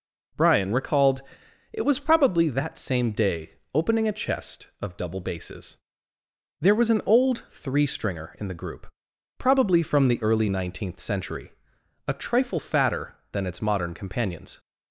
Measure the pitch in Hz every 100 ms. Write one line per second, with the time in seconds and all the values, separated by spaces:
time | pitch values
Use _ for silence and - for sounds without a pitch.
0 | _ _ _ - 165 123 95 120 - 147
1 | 139 131 - - - _ _ - 226 262
2 | - 320 262 175 165 120 160 - - 127
3 | 120 104 101 85 78 _ _ 143 165 220
4 | 220 214 - 85 - - - _ 98 -
5 | 90 92 92 85 - - - - _ _
6 | _ _ _ _ _ _ 165 214 226 220
7 | - 226 262 240 - - 139 139 147 -
8 | 104 82 80 - 101 85 90 69 - _
9 | _ _ _ _ 247 269 214 175 160 147
10 | 135 120 110 110 107 95 90 - 95 -
11 | - 101 - 76 62 _ _ _ _ _
12 | - 135 - 240 262 165 - 147 131 85
13 | 71 _ _ 101 95 - 104 101 87 82
14 | 95 - 107 85 - - _ _ _